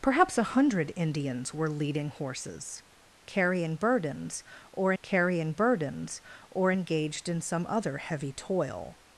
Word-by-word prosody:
Perhaps 325 +2 +5
a - - +6
hundred 240 - +3
Indians 145 -7 -2
were 160 +1 0
leading 150 0 -2
horses, 135 -3 -8 0.5
carrying 180 -4 +2
burdens 155 - 0 0.3
or 190 0 +3
carrying 175 -4 +2
burdens 150 - 0 0.3
or 185 0 +3
engaged 160 -4 -1
in 170 -1 -1
some 170 +1 -1
other 220 +2 -1
heavy 150 -4 -5
toil. 170 -5 -4
165 Hz, 125 wpm, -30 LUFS, 150-190 Hz, 0.5 s, a